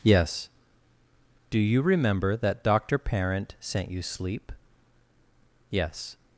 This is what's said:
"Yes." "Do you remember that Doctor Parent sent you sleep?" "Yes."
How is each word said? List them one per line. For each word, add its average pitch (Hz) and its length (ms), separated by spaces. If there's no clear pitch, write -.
"Yes." 98 480
"Do 110 100
you 110 220
remember 113 560
that 101 260
Doctor 110 340
Parent 95 600
sent - 320
you 92 100
sleep?" 92 500
"Yes." 87 460